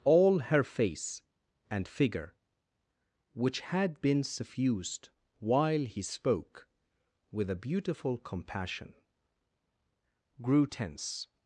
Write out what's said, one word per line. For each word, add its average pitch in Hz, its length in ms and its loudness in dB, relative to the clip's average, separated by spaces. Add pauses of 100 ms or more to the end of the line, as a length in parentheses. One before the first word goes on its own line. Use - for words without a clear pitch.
All 180 360 8
her 139 240 2
face - 580 -2 (480)
and 98 180 -2
figure, 104 460 -2 (1000)
which 123 240 -2
had 190 420 -2
been 143 220 2
suffused - 840 -4 (300)
while 147 460 0
he 104 160 -8
spoke, - 680 -4 (640)
with 104 200 -4
a 90 100 -6
beautiful 143 560 -4
compassion, - 760 -8 (1500)
grew 139 260 4
tense. - 640 -8 (160)